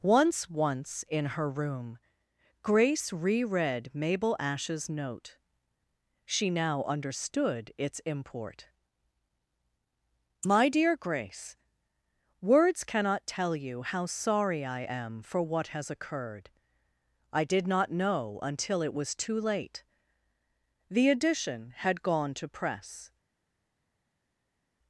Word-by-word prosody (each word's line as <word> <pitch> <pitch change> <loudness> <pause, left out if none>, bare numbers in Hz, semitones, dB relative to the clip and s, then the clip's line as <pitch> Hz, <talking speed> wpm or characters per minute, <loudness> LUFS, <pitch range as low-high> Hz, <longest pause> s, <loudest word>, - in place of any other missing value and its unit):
Once 260 - +6
once 150 -4 -2
in 155 -2 0
her 155 -2 0
room, 135 -5 -5 0.6
Grace 230 +5 +4
reread 180 - +1
Mabel 190 +9 +1
Ashe's 140 +3 -3
note. 140 - -7 0.9
She 205 - +2
now 160 -5 0
understood 140 - -2
its 140 0 -4
import. 135 -8 -8 1.7
"MY 210 +8 +7
DEAR 320 +3 +4
GRACE: 145 - -5 0.9
"Words 295 - +6
cannot 200 -2 0
tell 180 -4 -1
you 130 -4 -7
how 180 +6 -2
sorry 195 -6 +1
I 125 -1 -5
am 115 -3 -7
for 175 - -2
what 160 -1 -3
has 150 -1 -6
occurred. 125 -9 -8 0.8
I 155 +1 +3
did 185 +3 +1
not 190 -2 +2
know 170 - -1
until 145 +7 -1
it 150 - -2
was 145 -2 -2
too 220 -1 -2
late. 215 - -3 1.1
The 245 +8 +6
edition 245 - +1
had 185 +7 0
gone 155 -6 0
to 160 - -7
press. 130 - -7
160 Hz, 110 wpm, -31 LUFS, 140-200 Hz, 1.7 s, MY